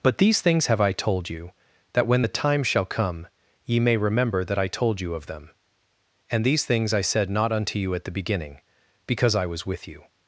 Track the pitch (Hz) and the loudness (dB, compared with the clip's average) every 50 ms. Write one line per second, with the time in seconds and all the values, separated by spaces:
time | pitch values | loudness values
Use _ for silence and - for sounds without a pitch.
0 | - 131 113 - 190 214 220 - - 175 165 165 - - 117 104 104 98 95 - | 2 2 4 4 4 4 4 2 2 2 2 2 2 2 2 2 2 0 0 0
1 | - 110 98 92 87 - 85 82 85 90 _ _ _ _ _ _ _ _ - 123 | 0 0 0 0 -2 -6 -10 -10 -10 -14 _ _ _ _ _ _ _ _ 0 0
2 | 120 113 123 127 113 107 - - - 147 143 147 135 - - 107 95 - - - | 2 4 2 2 2 0 -2 -2 0 0 0 0 0 0 0 0 -2 0 -2 -2
3 | 107 92 87 82 82 - _ _ _ _ _ _ _ - 117 117 120 120 117 107 | 0 -2 -2 -6 -12 -16 _ _ _ _ _ _ _ 0 0 2 4 4 2 2
4 | 104 104 104 120 127 120 98 92 92 87 101 95 98 95 - - 123 117 107 92 | 2 2 2 2 0 0 0 -2 -2 0 0 -2 0 -2 -2 -2 0 0 0 -2
5 | 92 85 82 80 76 - 80 78 73 76 _ _ _ _ _ _ _ _ _ _ | -4 -6 -6 -6 -8 -10 -12 -12 -14 -20 _ _ _ _ _ _ _ _ _ _
6 | _ _ _ _ _ _ - 110 110 131 151 147 - - 123 113 113 107 110 101 | _ _ _ _ _ _ -2 0 2 2 0 0 0 0 0 0 2 2 0 0
7 | 95 - - 113 101 92 98 107 110 113 110 107 104 - - 104 95 92 92 90 | 0 0 0 0 0 2 0 0 2 2 0 -2 -2 -2 -2 -2 -2 -2 -2 -2
8 | _ - 87 98 87 - 104 90 78 73 71 - _ _ _ _ _ _ _ _ | _ -6 -6 -6 -2 -2 -2 -2 -4 -8 -12 -18 _ _ _ _ _ _ _ _
9 | _ - 123 - 123 117 101 101 92 87 85 85 - 95 92 - - - 76 78 | _ -6 0 2 2 2 2 2 0 -2 -4 -6 -4 -6 -6 -6 -8 -14 -16 -16
10 | - _ _ _ _ | -20 _ _ _ _